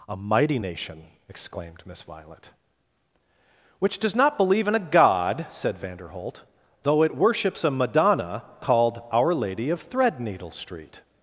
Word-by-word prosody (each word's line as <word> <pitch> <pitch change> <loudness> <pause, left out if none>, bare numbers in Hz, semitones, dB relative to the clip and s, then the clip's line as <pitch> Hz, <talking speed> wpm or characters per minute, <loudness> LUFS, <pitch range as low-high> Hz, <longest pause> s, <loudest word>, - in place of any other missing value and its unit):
'A 105 - -8
mighty 110 +9 +1
nation!' 85 -6 -8 0.2
exclaimed 85 0 -12
Miss 90 - -13
Violet. 80 -1 -19 1.3
'Which 195 0 -1
does 220 -1 -1
not 285 +4 +4
believe 195 +2 +2
in 210 - +1
a - - +3
God,' 180 -7 +3
said - - -4
Vanderholt, 90 -2 -12 0.4
'though 150 +2 +3
it 160 - 0
worships 200 -7 +1
a 155 - +3
Madonna 130 -5 +1 0.2
called 115 0 +1
Our 120 +10 +2
Lady 115 - -4
of 170 -2 -5
Threadneedle 115 - -2
Street.' 80 -5 -13
120 Hz, 140 wpm, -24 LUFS, -, 1.3 s, not